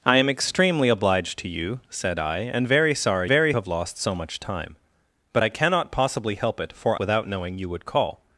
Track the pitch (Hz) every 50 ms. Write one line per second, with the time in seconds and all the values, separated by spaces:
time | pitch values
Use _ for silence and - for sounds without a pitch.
0 | _ 123 127 131 131 139 135 127 - - - - 185 185 170 151 135 123 117 98
1 | 104 98 95 92 90 - - - - 92 85 82 82 92 120 127 _ _ - -
2 | - 95 87 82 78 78 80 90 110 123 123 120 127 120 135 147 160 156 143 -
3 | - 117 95 92 90 107 135 151 160 156 135 120 92 90 85 85 85 - - -
4 | - 107 92 87 82 - - - - - 98 85 - - 80 _ _ _ _ _
5 | _ _ _ _ _ _ - 120 110 110 - - 156 170 185 175 156 - - 135
6 | 131 131 - 127 107 110 104 - - 113 - - 82 - - - - 117 107 -
7 | 98 98 107 110 107 98 101 95 87 90 92 95 95 87 87 85 _ - - 147
8 | 113 82 - _ _ _ _